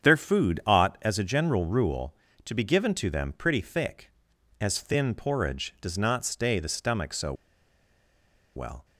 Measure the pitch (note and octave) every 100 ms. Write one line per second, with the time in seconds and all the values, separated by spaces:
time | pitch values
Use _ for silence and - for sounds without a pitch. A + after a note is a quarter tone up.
0 | C#3+ D#3 - G3+ A2 E2+ - G2 F#2 -
1 | A2 G2+ F#2 C#3 E3 G#2+ E2+ A#2+ G2 C2
2 | C2 _ _ _ - A2+ G2+ F#3 A3+ F#3
3 | F#2+ D2+ C#2 - E3+ C3+ - E3+ C#3+ -
4 | - _ _ _ _ _ G#2 - - C#3+
5 | C3+ G#2+ C#3 C#3 D#2 C2+ - _ F#2+ F2+
6 | A2 B2 - - A#2+ G#2 D#2 - A#2+ A2+
7 | D2 - D#2 C2 _ _ _ _ _ _
8 | _ _ _ _ _ - A#1+ - _